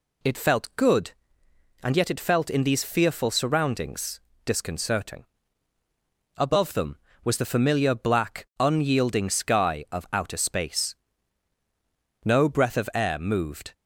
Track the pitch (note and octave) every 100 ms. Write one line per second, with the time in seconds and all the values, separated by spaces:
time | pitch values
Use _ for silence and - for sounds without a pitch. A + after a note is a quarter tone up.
0 | _ _ C3+ - - B2 - - C4 C3
1 | F2 _ _ _ _ _ _ _ B2 C#3+
2 | F3 D3 - F3 D3+ C#3 C3+ C#3 - -
3 | E3+ - A#2 - B2 D#3 D3+ A2+ C#2+ -
4 | - - _ _ - A2 - E2 - A2
5 | - - - _ _ _ _ _ _ _
6 | _ _ _ - C#3 - F#3+ - D#2 D2
7 | _ _ A#2 - B2 B2 C3 D3 C#3 A#2+
8 | A#2 A#2 A2 - - _ C3+ D#3 C#3 C3
9 | B2 A2 F#2+ - - A2 F2+ D2+ D2 F2+
10 | - G2+ F2+ D#2+ - F#2+ D#2 - - -
11 | _ _ _ _ _ _ _ _ _ _
12 | _ _ G#2+ B2 D3+ C#3+ B2+ B2 G#2 A2+
13 | G2+ D#2 F2 G#2 D#2 D2 - _